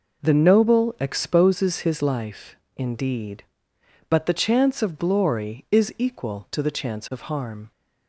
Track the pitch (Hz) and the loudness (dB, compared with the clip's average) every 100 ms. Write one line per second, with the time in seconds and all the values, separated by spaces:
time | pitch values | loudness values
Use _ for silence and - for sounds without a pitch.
0 | _ _ - 147 165 202 220 233 226 - | _ _ 2 4 6 6 6 2 2 -4
1 | 139 - - 170 185 185 190 - 165 156 | -6 -6 0 4 4 2 -2 -2 -4 0
2 | 143 127 110 - - _ _ - 127 117 | -2 -2 -6 -12 -20 _ _ -8 -6 -4
3 | 131 123 104 104 _ _ _ _ _ _ | -4 -4 -8 -12 _ _ _ _ _ _
4 | _ 160 165 165 - 240 269 - 202 156 | _ 0 0 -2 0 2 2 0 -6 -2
5 | 175 202 185 113 107 117 _ 220 208 - | -2 2 0 0 -4 -10 _ 2 2 -2
6 | 247 - 113 104 - - 147 - 127 107 | -6 -4 -8 -8 -6 -4 -4 -4 -6 -6
7 | - 127 - 147 120 107 110 _ _ _ | -8 -12 -6 -6 -6 -10 -14 _ _ _